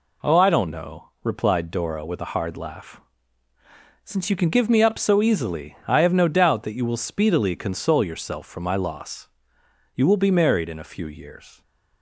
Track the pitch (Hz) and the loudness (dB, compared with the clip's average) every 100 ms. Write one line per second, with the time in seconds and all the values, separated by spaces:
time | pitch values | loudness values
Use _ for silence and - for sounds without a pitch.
0 | _ _ 135 170 190 156 87 82 80 80 | _ _ 2 4 4 2 0 -6 -10 -14
1 | - _ 117 - 110 87 85 92 85 78 | -18 _ -6 0 2 2 -2 -4 -4 -4
2 | 78 87 90 92 85 - 80 73 - - | -6 -8 -4 -4 -4 -6 -10 -12 -18 -20
3 | _ _ _ _ _ _ _ - - _ | _ _ _ _ _ _ _ -20 -20 _
4 | - 196 - 190 170 247 220 226 220 220 | -8 -6 -2 0 2 2 2 2 2 0
5 | - 202 220 196 110 82 73 - - 131 | 2 2 4 2 -2 -6 -8 -14 0 2
6 | 170 180 170 165 175 113 - 110 120 117 | 4 4 2 4 2 2 -4 -4 -2 -2
7 | - - 214 165 101 85 98 95 - 151 | -6 0 2 4 2 0 -4 -2 2 2
8 | 95 82 - 76 - - 87 95 90 76 | 2 -4 -8 -10 -8 -6 -2 -2 -2 -6
9 | - - - _ _ _ _ _ _ - | -12 -16 -18 _ _ _ _ _ _ 0
10 | 143 202 196 180 160 95 82 80 76 - | 2 4 2 4 4 2 -2 -8 -12 -10
11 | 80 78 73 - - - _ _ _ _ | -10 -10 -16 -18 -20 -20 _ _ _ _